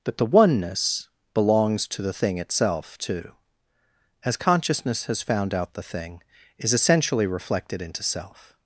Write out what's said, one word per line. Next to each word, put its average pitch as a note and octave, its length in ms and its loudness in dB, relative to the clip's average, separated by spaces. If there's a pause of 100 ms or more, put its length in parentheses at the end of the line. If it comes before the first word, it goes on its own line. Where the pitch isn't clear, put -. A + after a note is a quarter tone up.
But - 140 -4
the A#2+ 80 4
oneness B2 840 2 (240)
belongs G#2+ 540 2
to - 140 -8
the G2 120 -2
thing F#2+ 240 -2
itself, F2 600 -2
too, - 360 -6 (920)
as B2 140 -2
consciousness D#3 680 0
has A2+ 160 -4
found G2+ 320 0
out; F2+ 200 -4
the F2+ 100 -10
thing E2+ 400 -10 (340)
is A2+ 160 -2
essentially B2+ 540 2
reflected F#2 540 -4
into E2 220 -10
self. - 520 -8 (100)